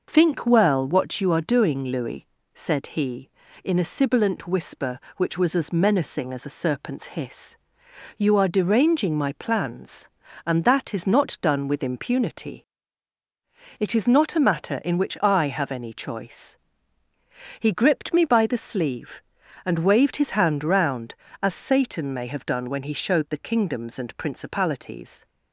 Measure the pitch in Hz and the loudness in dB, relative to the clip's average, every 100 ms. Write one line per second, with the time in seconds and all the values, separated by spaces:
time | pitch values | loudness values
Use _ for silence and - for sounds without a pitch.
0 | - - 339 - 240 240 175 135 135 180 | 4 6 6 4 4 6 6 4 2 0
1 | - - 190 160 160 247 196 135 131 127 | 0 -2 2 0 2 2 2 0 -2 -2
2 | 117 139 _ _ _ - - 143 - - | -4 -8 _ _ _ -10 -2 -2 -2 -4
3 | 135 123 131 _ _ - - 180 170 - | -4 -6 -14 _ _ -12 -2 0 -2 0
4 | 269 247 202 - - 180 - - 131 123 | 0 2 0 -2 -4 -4 -4 -6 -6 -6
5 | - - 180 170 175 175 156 165 196 202 | -14 -4 -4 0 0 0 0 0 2 2
6 | - - 127 127 139 - 170 143 - 139 | -2 -6 -6 -8 -8 -4 -2 -2 -6 -12
7 | - - 123 - - - _ _ _ - | -10 -8 -8 -12 -18 -20 _ _ _ -20
8 | - - 208 208 190 185 175 220 311 330 | -20 0 2 4 4 2 2 4 4 2
9 | 175 151 143 - - 220 135 120 - - | 0 0 -2 -4 -4 -2 -2 -8 -16 -18
10 | - _ - - - 165 196 269 - 196 | -18 _ -20 -10 0 2 4 2 0 -4
11 | 185 233 285 - 165 139 139 143 127 127 | 2 2 2 0 0 0 0 -2 -2 -4
12 | - 254 190 - - - _ _ _ _ | -2 0 0 -4 -12 -14 _ _ _ _
13 | _ _ _ _ _ _ - - 208 226 | _ _ _ _ _ _ -20 -6 -2 0
14 | 220 262 311 330 240 147 - 139 - 175 | 4 4 4 2 2 2 -4 -4 -2 0
15 | 185 - 208 190 147 120 139 127 120 110 | -2 0 2 2 0 -2 -6 -6 -8 -10
16 | - 113 117 - - - _ _ _ _ | -8 -8 -8 -12 -14 -16 _ _ _ _
17 | _ _ _ - - - 220 180 254 - | _ _ _ -20 -20 -2 -2 4 2 2
18 | - 330 330 226 220 240 - 202 151 123 | 0 2 4 4 4 -2 -2 -2 -2 -2
19 | - - _ _ _ - 185 165 175 214 | -10 -20 _ _ _ -10 -2 0 4 4
20 | 277 - 285 214 170 147 151 190 156 127 | 4 2 -2 2 2 2 2 2 2 -2
21 | 117 - - - 202 - - 269 254 - | -8 -14 -20 -4 -4 -2 0 0 0 -4
22 | 139 131 123 139 - 123 123 139 139 147 | -4 -4 -4 -6 -4 -4 -2 -6 -4 -6
23 | - 175 147 156 - 226 196 113 117 120 | 0 0 0 -6 -2 0 0 -2 -6 -6
24 | 120 - 151 127 - - 180 139 - 117 | -8 -6 -6 -6 -8 -2 -2 -4 -8 -12
25 | 117 - _ _ _ | -14 -18 _ _ _